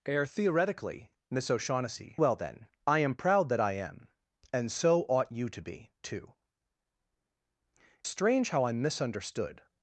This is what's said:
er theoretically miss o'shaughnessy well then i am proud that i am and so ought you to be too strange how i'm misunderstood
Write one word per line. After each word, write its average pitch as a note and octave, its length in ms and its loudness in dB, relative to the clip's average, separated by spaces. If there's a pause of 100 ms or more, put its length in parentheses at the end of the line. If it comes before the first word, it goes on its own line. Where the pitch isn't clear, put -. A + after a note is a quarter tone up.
er C#3+ 180 2
theoretically E3+ 880 0 (180)
miss B2+ 200 -2
o'shaughnessy B2 680 -2
well C#3 220 4
then D2+ 320 -10 (180)
i D3+ 120 4
am C3+ 200 0
proud F#3 300 2
that A#2 100 2
i G2+ 140 2
am F#2+ 340 -8 (460)
and A#2+ 180 -2
so E3+ 380 4
ought C3 200 2
you A#2+ 200 -4
to G2+ 120 -10
be E2 300 -14 (100)
too - 340 -10 (1700)
strange A#3+ 420 2
how C3+ 160 2
i'm A#2 160 0
misunderstood A#2 800 -4 (220)